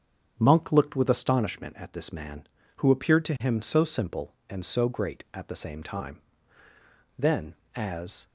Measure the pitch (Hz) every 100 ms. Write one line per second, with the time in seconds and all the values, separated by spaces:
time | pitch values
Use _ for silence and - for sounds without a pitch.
0 | _ _ _ _ 117 165 - 147 147 135
1 | 131 120 - 131 104 - 76 - - 87
2 | - 82 76 73 - _ _ - 139 131
3 | - 160 160 143 131 113 - 160 160 -
4 | 92 80 73 _ _ 98 - - 120 120
5 | 92 - - - 87 87 - 76 78 98
6 | 69 - _ _ _ _ - _ _ _
7 | _ - 143 135 76 - _ - 104 85
8 | 87 - -